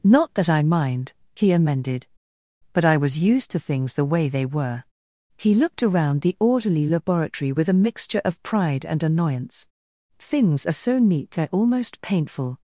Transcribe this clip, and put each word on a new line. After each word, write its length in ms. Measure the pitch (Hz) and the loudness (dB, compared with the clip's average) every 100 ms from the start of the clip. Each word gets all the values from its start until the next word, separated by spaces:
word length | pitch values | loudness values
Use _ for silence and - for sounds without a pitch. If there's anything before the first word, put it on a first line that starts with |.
Not 300 | 196 269 320 | 6 4 4
that 160 | - 175 | -2 2
I 140 | 156 | 2
mind," 500 | 151 170 139 127 127 _ _ | 2 0 -2 -4 -8 _ _
he 160 | - 202 | -2 2
amended, 560 | 175 160 135 127 127 - _ _ _ _ _ _ | 4 2 0 -4 -8 -10 _ _ _ _ _ _
"but 120 | 180 | 0
I 140 | 165 156 | 2 2
was 200 | 143 147 | 0 0
used 320 | 185 254 - | 0 0 -2
to 100 | 170 | -6
things 340 | - 135 131 | -4 -4 -2
the 100 | - | -2
way 240 | 143 170 147 | -2 0 -2
they 180 | 135 131 | -2 -4
were." 380 | 147 131 120 - _ _ _ _ _ | -4 -4 -8 -12 _ _ _ _ _
He 160 | 214 | 0
looked 280 | 208 330 - | 2 0 0
around 380 | 226 180 151 143 | 0 2 0 0
the 160 | 175 - | 0 0
orderly 480 | 226 254 214 160 147 | 0 2 0 0 0
laboratory 680 | 165 - 175 156 - 139 | -2 0 -2 -2 -4 -4
with 160 | 135 160 | -2 2
a 100 | 185 | 2
mixture 400 | 214 - - 214 185 | 2 -2 -4 -2 -2
of 160 | 170 | -6
pride 400 | - 214 170 135 | -4 -2 0 -2
and 180 | 160 160 | -4 -2
annoyance. 680 | 160 160 165 127 127 - - _ _ _ _ _ | 0 0 0 -4 -8 -10 -12 _ _ _ _ _
"Things 460 | - 294 208 143 175 | -4 0 2 2 0
are 120 | 160 | 0
so 220 | - 254 | 0 2
neat 320 | 220 160 - | 2 2 -4
they're 160 | - 156 | -6 -2
almost 520 | 180 233 247 240 - | 0 0 0 -4 -10
painful." 580 | - 190 147 - 127 131 _ | -4 -2 -2 -6 -8 -8 _